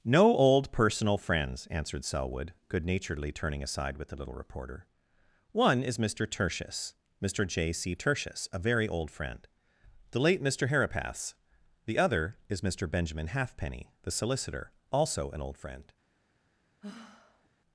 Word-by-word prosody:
"No 190 - +9
old 135 +1 +7
personal 110 -4 +3
friends," 70 -8 -1
answered - - -5
Selwood, 65 -1 -4 0.2
good 80 - -2
naturedly 85 -5 -2
turning 75 -3 -4
aside 70 - -4
with - - -10
the - - -11
little - - -10
reporter. 65 -2 -12 0.6
"One 125 - +5
is 125 -3 -2
Mister 110 0 0
Tertius 105 -2 -3 0.3
Mister 100 +2 0
J 85 -2 -1
C 90 +1 -3
Tertius 80 - -1
a - - -4
very 115 +2 +3
old 80 -6 -4
friend - - -8 0.7
the 120 - 0
late 175 +3 +5
Mister 135 0 +1
Herapath's; 130 -5 0 0.5
the - - -2
other 80 +7 +3
is 105 -4 -4
Mister 95 -3 -2
Benjamin 80 -3 -3
Halfpenny, 130 - -5
the - - -6
solicitor, - - -2 0.2
also 70 0 +1
an 75 - -9
old 70 0 -8
friend." - - -14
95 Hz, 140 wpm, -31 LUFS, 80-120 Hz, 0.7 s, No